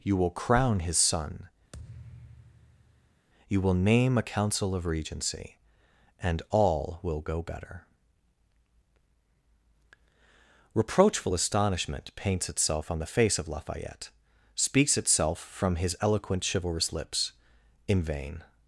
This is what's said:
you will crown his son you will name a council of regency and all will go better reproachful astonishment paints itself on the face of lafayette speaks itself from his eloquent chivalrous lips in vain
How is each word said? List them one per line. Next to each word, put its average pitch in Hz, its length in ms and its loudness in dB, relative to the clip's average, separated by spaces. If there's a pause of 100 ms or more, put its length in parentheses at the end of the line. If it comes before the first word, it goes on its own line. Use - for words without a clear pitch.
you 98 140 2
will 87 140 4
crown 120 480 2
his 85 180 -2
son 82 520 0 (2000)
you 98 120 2
will 92 140 4
name 117 440 4
a 107 40 2
council 104 520 -2
of 87 120 -4
regency - 720 -6 (640)
and 82 280 0
all 85 520 2
will 80 180 -2
go 80 220 -4
better - 440 -12 (3000)
reproachful 113 600 4
astonishment 90 840 0
paints 95 340 -2
itself - 400 -2
on 82 80 -2
the 80 160 -8
face 113 240 4
of 80 100 -8
lafayette - 600 -10 (440)
speaks - 440 2
itself 85 400 2
from - 380 -2
his 87 260 -2
eloquent 104 440 0
chivalrous 87 460 -2
lips - 400 -4 (560)
in 95 140 4
vain 78 400 -6 (260)